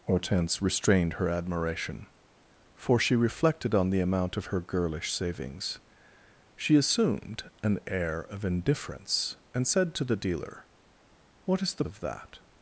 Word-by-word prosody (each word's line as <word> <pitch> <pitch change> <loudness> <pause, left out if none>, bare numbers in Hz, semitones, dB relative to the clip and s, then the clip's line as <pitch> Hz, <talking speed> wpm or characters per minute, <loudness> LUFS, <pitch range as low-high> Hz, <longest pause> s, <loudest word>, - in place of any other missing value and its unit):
Hortense 90 -2 +1
restrained 95 -3 +3
her 90 +1 -1
admiration, 85 -1 -3 0.7
for 120 -2 +2
she 125 - +4
reflected 140 +6 +2
on 95 -2 +4
the 95 0 +2
amount 90 +1 0
of 105 - -4
her 95 - -2
girlish 85 -3 -2
savings; 85 -7 -4 0.8
she 155 - +4
assumed 145 - +2
an 105 -3 +1
air 85 -4 -2
of 100 +1 -11
indifference, 90 +10 -1 0.2
and 125 +1 0
said 185 -4 +3
to 145 - 0
the 120 -4 0
dealer: 95 -3 -5 0.8
"What 190 +1 +1
is 190 0 0
the - - -2
of - - -12
that?" - - -9
95 Hz, 145 wpm, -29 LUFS, 90-120 Hz, 0.8 s, she